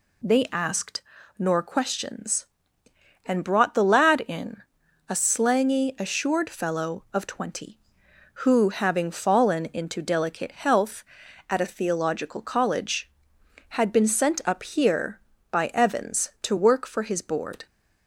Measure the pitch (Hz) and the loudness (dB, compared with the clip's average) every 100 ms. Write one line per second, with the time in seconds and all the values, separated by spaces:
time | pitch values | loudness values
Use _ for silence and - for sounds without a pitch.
0 | _ _ 208 240 - 175 165 185 - - | _ _ 2 2 2 -4 -4 -4 -6 -12
1 | _ - - - 185 175 170 269 254 - | _ -20 -20 -2 2 2 2 -2 -2 -6
2 | - - - - - _ _ _ _ _ | -8 -10 -6 -6 -6 _ _ _ _ _
3 | _ _ - 185 170 202 233 - 196 226 | _ _ -4 -4 2 2 4 4 4 6
4 | 320 311 - 165 - - _ _ _ _ | 6 2 -2 -8 -8 -14 _ _ _ _
5 | - 180 - - 233 254 269 269 269 262 | -8 -2 0 2 2 2 2 2 0 -2
6 | 196 - 277 320 330 - 165 160 160 165 | -6 -2 0 0 -2 -4 -4 -2 -4 -6
7 | _ 196 - - - - 151 - _ _ | _ -6 -6 -10 -10 -10 -16 -18 _ _
8 | _ _ _ - 262 247 202 - 196 175 | _ _ _ -2 4 4 4 2 0 0
9 | 170 - 196 208 240 165 160 170 165 - | -4 -4 2 4 4 0 -4 -8 -6 -8
10 | 160 170 160 - - - 285 226 214 - | -2 -2 -2 -6 -12 -6 2 2 2 -6
11 | _ - - - - 185 180 - 180 170 | _ -20 -20 -20 -4 -2 -2 -2 -2 0
12 | 160 160 151 - - 240 247 151 - - | 0 -2 -6 -10 -4 -2 0 -2 -2 -6
13 | - _ _ _ _ - _ - 214 220 | -8 _ _ _ _ -20 _ -2 2 4
14 | 220 - 277 339 - 185 - - 247 156 | 2 2 0 0 -4 -4 -4 0 2 2
15 | - - _ _ _ 170 165 - 240 - | -4 -10 _ _ _ -2 -2 2 2 0
16 | - - - _ - 190 208 262 - - | -6 -6 -6 _ -4 4 4 4 -2 -6
17 | 214 185 - 156 82 - - _ _ _ | -4 -6 -4 -6 -6 -12 -18 _ _ _